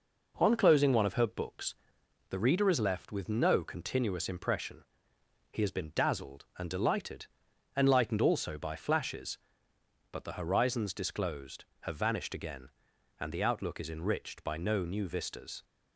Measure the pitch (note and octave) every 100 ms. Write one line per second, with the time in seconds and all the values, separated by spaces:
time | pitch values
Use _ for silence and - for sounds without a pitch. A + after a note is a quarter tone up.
0 | _ _ _ - F3 A#3 F#3 D3+ C#3 A#2+
1 | G2+ - A2+ - C#2+ - - - _ _
2 | _ _ _ F#2 A#2 F3+ G3+ D3 G#2 F#2
3 | - G#2 F#2 A2 E3+ A#2+ E2 F2+ - C3
4 | A#2 F2+ - F2+ - G2+ - D2 _ _
5 | _ _ _ _ _ - G#2 - D#2+ D2+
6 | D3 A2+ C#2+ C#2 - - F2 F#2 A#2+ G3+
7 | - C2+ - _ _ _ _ - C3+ C3
8 | A#2+ G#2 C#3 E3 - D#2 D#2 D#2+ - D#3
9 | - C#2 C2 - _ _ _ _ _ _
10 | _ - - - E2 G2 B2+ A#2+ G2+ -
11 | F#2 - F2+ D2 C#2 - - _ - D2+
12 | G#2+ G#2+ - E2 E2 C2+ C2 _ _ _
13 | _ _ D#2 E2+ G#2+ A#2+ F2+ - D#2 D#2
14 | F2+ G#2 - - - D#2 F#2 G#2+ F2 G2+
15 | F#2+ F2+ - B1+ C2 - _ _ _